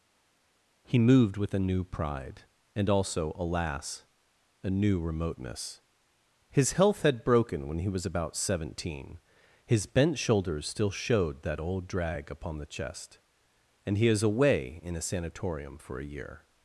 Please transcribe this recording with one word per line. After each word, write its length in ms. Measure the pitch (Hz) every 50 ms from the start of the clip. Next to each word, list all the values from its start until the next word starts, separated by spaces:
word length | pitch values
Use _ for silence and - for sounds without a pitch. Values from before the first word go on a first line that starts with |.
| _ _ _ _ _ _ _ _ _ _ _ _ _ _ _ _ _
He 120 | - - 123
moved 380 | 113 120 135 131 120 101 95
with 180 | 101 101 - -
a 60 | 98
new 240 | 95 92 92 92 90
pride, 600 | - - - 82 73 71 67 64 - - - - _ _ _ _ _ _
and 140 | 107 101 95
also 440 | 101 98 95 - - 90 80 78 -
alas! 720 | 95 90 85 87 85 85 80 71 69 - - - - _ _ _ _ _ _ _ _ _ _ _ _ -
a 60 | 98
new 300 | 95 98 104 104 98 87
remoteness. 800 | 82 82 80 80 82 82 - - 62 60 57 - - - - - _ _ _ _ _ _ _ _ _ _ _ _ _ _
His 220 | - 147 135 -
health 300 | - - 190 208 202 -
had 220 | - 151 131 113 -
broken 440 | 131 120 120 113 - 90 76 69 71
when 120 | 78 82
he 80 | 87 107
was 180 | 92 95 87
about 300 | 92 82 90 82 73 -
seventeen 840 | - - - 98 82 80 64 - - - 90 76 67 69 71 80 - _ _ _ _ _ _ _ _ _
his 220 | - 120 107 - -
bent 280 | _ 127 139 175 151 117
shoulders 500 | - - 117 101 90 92 78 76 73 -
still 240 | - - 107 101
showed 500 | - - - - 123 104 90 76 69 69
that 180 | - 85 73 73
old 280 | 78 87 95 95 90 92
drag 420 | - 90 85 80 85 82 - -
upon 280 | 78 - - 87 78 76
the 80 | 73
chest 520 | - - - 80 64 - - - - - _ _ _ _ _ _ _ _ _ _ _ _ _ _
and 140 | 104 101 101
he 100 | 117 117
is 140 | 110 101
away 580 | 113 107 104 120 143 143 117 78 65 64 76 85
in 140 | 82 87 85
a 60 | 82
sanatorium 760 | - - - 90 85 80 - - - 92 80 71 71 69 67 -
for 220 | - - 65 64
a 40 | 71
year. 420 | 73 73 69 53 - - - _ _ _ _